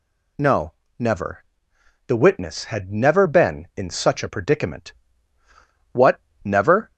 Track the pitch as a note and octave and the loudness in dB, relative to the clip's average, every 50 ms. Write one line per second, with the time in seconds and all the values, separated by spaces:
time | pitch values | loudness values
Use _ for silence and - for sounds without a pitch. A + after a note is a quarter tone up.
0 | _ _ _ _ _ _ _ - D3 C#3 A#2+ F2+ D2+ E2 _ _ _ _ _ - | _ _ _ _ _ _ _ 0 2 2 2 2 0 -6 _ _ _ _ _ -4
1 | A#2+ A2+ G#2+ F#2 - - F2 - _ _ _ _ _ _ _ _ _ _ _ _ | -2 -2 -2 -2 -4 -10 -10 -14 _ _ _ _ _ _ _ _ _ _ _ _
2 | _ - B2 A2 C3+ F#3+ - - F#2 D#2 - - - - A#2 G#2 F#2+ F#2 G#2 G#2 | _ -4 0 4 4 2 2 2 -10 -12 -10 -14 -12 -8 -8 -10 -8 -8 -6 0
3 | A#2+ D3 D#3 G3 G3 E3 C3+ F3 C#3+ F#2+ D2+ C#2+ - _ _ - G2 F2 - - | 0 2 4 2 0 2 2 2 2 2 -2 -8 -14 _ _ -10 -10 -10 -8 -2
4 | - D3+ C3+ - - F#2+ - A2 F2+ - D3+ - - F#2+ C2+ A#1 _ - _ _ | -2 -2 -2 -2 -10 -10 -10 -8 -2 -2 -2 -2 -2 -8 -8 -14 _ -20 _ _
5 | _ _ _ _ _ _ _ _ _ _ _ _ _ _ _ _ _ _ _ A#2 | _ _ _ _ _ _ _ _ _ _ _ _ _ _ _ _ _ _ _ 4
6 | B2+ D3 - _ _ _ _ _ - G2+ G2 G2+ G#2 D3 F3 G#3+ A3+ _ _ | 4 4 4 _ _ _ _ _ -6 0 0 2 4 4 2 2 0 _ _